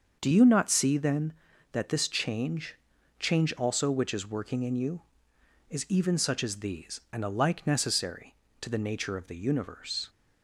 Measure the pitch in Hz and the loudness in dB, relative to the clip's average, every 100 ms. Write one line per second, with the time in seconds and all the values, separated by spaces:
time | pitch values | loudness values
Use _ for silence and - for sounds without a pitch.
0 | _ _ 135 175 247 214 - - 135 143 | _ _ 2 8 8 8 4 2 2 2
1 | 147 147 156 - _ _ _ 117 - 156 | 0 0 -2 -6 _ _ _ -6 -2 -2
2 | - - - 110 139 165 - - _ _ | -2 -4 -4 -2 -2 -4 -8 -16 _ _
3 | _ _ - 160 156 - 123 - 143 131 | _ _ 0 2 2 2 0 0 0 2
4 | 123 107 101 107 107 127 123 123 131 175 | 0 -2 -4 -6 -4 -4 -2 -2 -2 -6
5 | _ _ _ _ _ _ _ 147 - 185 | _ _ _ _ _ _ _ -10 0 2
6 | 180 170 - 127 117 101 104 82 - - | 2 2 0 -2 -4 -4 -6 -8 -10 -16
7 | _ 117 101 101 151 170 - 143 120 - | _ -6 -4 2 2 2 0 0 0 -2
8 | 92 80 - _ _ _ 123 113 104 107 | -4 -10 -18 _ _ _ -6 -4 -2 -4
9 | - 95 87 87 110 147 95 85 - - | -4 -6 -8 -6 -2 -2 -2 -12 -8 -8
10 | - _ _ _ | -8 _ _ _